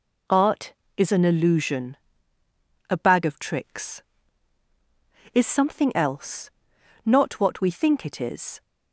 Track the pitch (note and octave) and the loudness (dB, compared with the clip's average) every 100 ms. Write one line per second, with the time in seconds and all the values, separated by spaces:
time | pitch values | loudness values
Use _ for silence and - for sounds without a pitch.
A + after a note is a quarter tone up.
0 | _ _ _ F#3 G#3 - - _ _ - | _ _ _ 2 2 0 -12 _ _ -2
1 | F#3+ F#3+ F3 E3 E3+ E3 - C3+ B2+ C3+ | 0 4 2 4 2 2 0 -6 -6 -14
2 | _ _ _ _ _ _ _ _ _ F3 | _ _ _ _ _ _ _ _ _ 0
3 | F#3+ F#3 D#3+ - - C#3+ - - - - | 2 2 0 -6 -8 -8 -8 -16 -16 -18
4 | _ _ _ _ _ _ _ _ _ _ | _ _ _ _ _ _ _ _ _ _
5 | _ _ - A#3+ A#3+ - C#4+ - C#4 F3 | _ _ -4 -2 0 -2 -2 0 -2 0
6 | D3 C#3 - - - _ _ _ _ _ | -2 -4 -14 -16 -18 _ _ _ _ _
7 | A3 C4 - - G3 - F#3 F3 D#4 D4 | 2 2 2 0 -2 0 -4 0 0 0
8 | D3+ - A#2+ - - - _ _ _ | -4 -8 -8 -8 -14 -18 _ _ _